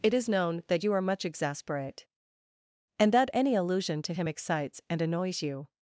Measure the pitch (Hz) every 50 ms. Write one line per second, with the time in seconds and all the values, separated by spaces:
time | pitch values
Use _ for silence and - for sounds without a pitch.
0 | - 214 233 254 226 226 208 190 180 170 170 170 - - 180 170 175 208 202 190
1 | 190 185 196 - - 175 156 - 160 143 143 - - - 151 143 135 135 - -
2 | - _ _ _ _ _ _ _ _ _ _ _ _ _ _ _ _ _ _ -
3 | 214 214 208 247 262 247 - 247 262 277 247 196 180 175 185 190 190 - 156 151
4 | 151 - 165 180 175 160 151 - - - 170 151 143 - - - _ _ 170 165
5 | 165 160 170 170 185 185 180 - 160 143 139 135 151 _ _ _ _